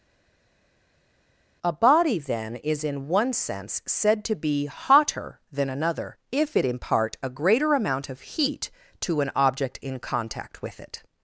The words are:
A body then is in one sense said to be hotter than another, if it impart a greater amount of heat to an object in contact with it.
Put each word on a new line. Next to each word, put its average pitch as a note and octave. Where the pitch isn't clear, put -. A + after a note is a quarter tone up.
A F3
body C4+
then A#2
is D3
in C#3+
one A3+
sense -
said G#3+
to G#3+
be D3
hotter B3+
than C#3
another, C3+
if C#4+
it D#3+
impart B2
a C3
greater G#3+
amount C#3+
of C3
heat -
to D#3
an C#3
object C3
in C3
contact -
with -
it. -